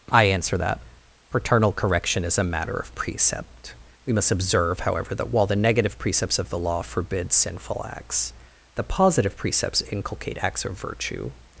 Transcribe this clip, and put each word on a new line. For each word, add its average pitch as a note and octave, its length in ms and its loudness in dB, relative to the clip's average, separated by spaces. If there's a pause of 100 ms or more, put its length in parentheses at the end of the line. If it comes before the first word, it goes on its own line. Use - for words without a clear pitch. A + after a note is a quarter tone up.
I A#2 140 8
answer F#2+ 340 2
that, F2+ 220 0 (500)
Fraternal A2+ 420 4
correction F2+ 540 0
is F2 120 0
a G2+ 60 2
matter E2 320 -2
of - 180 -8
precept. - 800 -4 (300)
We C3 60 -2
must G#2 200 2
observe, F2+ 500 2
however, - 340 -2
that - 140 -4
while A2 180 4
the G#2 80 2
negative G#2+ 420 2
precepts - 400 0
of - 120 -4
the F2+ 100 -4
Law E2+ 220 0
forbid F2 500 -4
sinful - 580 -2
acts, - 440 -6 (420)
the A#2 80 -2
positive E3 540 2
precepts - 540 -2
inculcate - 500 -6
acts - 240 -2
of G2 120 -6
virtue. - 540 -6 (280)